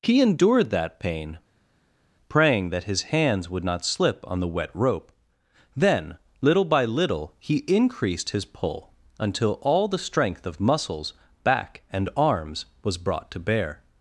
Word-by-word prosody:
He 245 +3 +5
endured 220 - +5
that 80 0 -2
pain, 80 -2 -6 0.9
praying 135 - +4
that 90 +4 -5
his 95 +7 -2
hands 130 - +2
would 90 0 -6
not 90 -1 -2
slip - - +1
on 90 0 -5
the 90 - -2
wet 85 0 -4
rope. - - -1 0.6
Then, 85 +3 +2 0.2
little 165 +8 +5
by 145 -7 +3
little, 115 - -1
he 150 0 -1
increased 185 - +1
his 105 -2 -3
pull - - -7 0.3
until 105 +1 -1
all 175 +10 +3
the 190 -4 -2
strength - - -1
of - - -9
muscles, 75 0 0 0.3
back, - - +1
and 95 0 -2
arms 90 - 0 0.2
was 100 -4 -1
brought 90 - -4
to - - -8
bear. 90 - -2
100 Hz, 155 wpm, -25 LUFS, -, 0.9 s, He